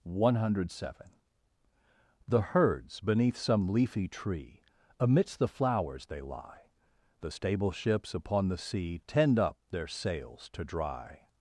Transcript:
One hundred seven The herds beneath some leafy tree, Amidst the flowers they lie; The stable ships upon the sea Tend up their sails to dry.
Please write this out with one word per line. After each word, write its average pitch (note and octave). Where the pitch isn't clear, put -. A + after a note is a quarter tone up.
One G2+
hundred G#2+
seven -
The A#2
herds G2
beneath A2+
some G#2
leafy G#2+
tree, D#2
Amidst C3
the B2+
flowers F#2+
they D2+
lie; -
The D#2+
stable G2
ships -
upon G2
the F2+
sea E2+
Tend C#3+
up F2
their E2
sails C#2
to F2
dry. C#2+